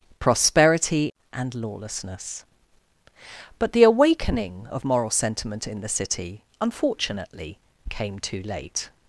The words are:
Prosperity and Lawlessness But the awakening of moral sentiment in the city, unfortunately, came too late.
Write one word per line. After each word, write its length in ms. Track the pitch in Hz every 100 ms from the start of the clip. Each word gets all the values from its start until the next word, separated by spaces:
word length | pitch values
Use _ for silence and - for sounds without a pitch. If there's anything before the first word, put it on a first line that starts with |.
| _ -
Prosperity 920 | 131 120 - 170 156 165 - 156 147 _ _
and 220 | 127 127
Lawlessness 880 | 120 113 101 104 - 95 92 - - - _ _ _ _ _ _ _ - - - -
But 140 | 220
the 100 | 233
awakening 840 | 226 226 302 320 - 247 190 - 113
of 160 | -
moral 260 | 135 123 110
sentiment 560 | - 113 107 110 104 -
in 140 | 107
the 80 | 107
city, 540 | - 98 - 87 104 _ _
unfortunately, 1000 | 226 - 294 - - 208 - 90 80 - _ _ -
came 300 | - 107 98
too 240 | - 98
late. 480 | 101 95 135 - - _